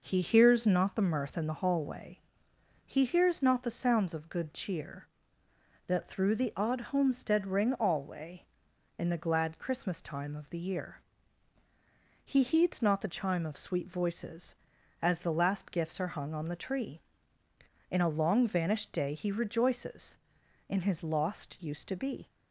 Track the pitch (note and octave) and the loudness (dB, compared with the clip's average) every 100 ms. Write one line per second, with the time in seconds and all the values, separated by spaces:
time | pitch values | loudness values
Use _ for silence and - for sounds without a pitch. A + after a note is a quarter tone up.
0 | - F#3 E3+ A3+ A#3+ A#3+ A3 F3+ G3 - | 0 -2 4 8 8 8 4 4 2 2
1 | F#3+ D#3 C#3 - D#3 D#3 F#3 E3+ D3 - | 0 0 -2 -4 -4 0 0 0 -2 -8
2 | - F#3 _ _ _ _ _ _ _ C4+ | -12 -18 _ _ _ _ _ _ _ 0
3 | B3+ F4 F4+ E4+ C4 B3+ A#3+ - B3 A#3 | 2 4 4 4 2 2 -2 0 2 4
4 | F3+ D#3 D#3+ F3+ D#3+ - - F3 D#3+ F#3 | 2 -4 -4 -4 -4 -6 -4 -4 -4 -14
5 | - _ _ _ _ _ _ _ - F3+ | -18 _ _ _ _ _ _ _ -2 -2
6 | - - G3 G#3+ B3+ - G#3+ B3 G#3+ C#4 | -2 0 2 2 0 0 -2 -2 0 2
7 | C4+ B3 - G#3 G3 F#3+ A3+ C4 G#3 D3+ | 2 2 0 0 2 0 0 0 0 0
8 | C3+ - E3 F3+ _ _ _ _ _ - | -4 -12 -12 -14 _ _ _ _ _ -4
9 | F3 E3+ E3+ D#3+ D#3+ E3 - B3+ - E3 | -2 0 2 2 0 -4 -4 -4 -4 -6
10 | - C#3+ D3 D3+ D3 E3+ F3+ F3+ - - | -8 -8 -6 -8 -8 -6 -4 -4 -6 -16
11 | _ _ _ _ _ _ _ _ _ _ | _ _ _ _ _ _ _ _ _ _
12 | _ _ - C4+ B3+ D#4+ E4+ - G#3+ G3 | _ _ 0 2 4 4 4 2 2 2
13 | F#3 - F#3+ F3+ D#3+ D3 - F3+ F3 F3+ | -2 -4 -2 -2 -2 -8 -4 -4 -2 -2
14 | F3 - - E3 - - _ _ _ _ | -2 -2 -10 -12 -16 -18 _ _ _ _
15 | E3+ E3+ F3 D#3+ F3 G3+ - F3 D#3+ - | 0 0 -2 2 0 0 -4 -4 -4 -4
16 | F3+ D#3+ C#3+ D#3 D#3+ F3 - C4+ A#3 D#3+ | -4 -4 -6 -6 -6 -6 -4 -4 -4 -10
17 | _ _ _ _ _ _ - _ _ F3+ | _ _ _ _ _ _ -20 _ _ 0
18 | F3 D3+ D#3 A3 A#3+ F3 E3 G#3+ - - | 2 2 2 4 4 2 0 -2 -2 -4
19 | C#3 D3+ G3+ G3+ A3 A3+ B3 A#3+ - - | -2 -2 -4 -2 -2 2 0 0 -6 -10
20 | - - _ _ _ _ _ F#3 F3+ F3 | -12 -14 _ _ _ _ _ -2 0 -2
21 | D#3+ D#3 D#3+ - - - E3 D3 - F#3 | 0 0 0 -4 -14 -8 -8 -8 -6 -4
22 | C4+ - - _ _ | -4 -6 -12 _ _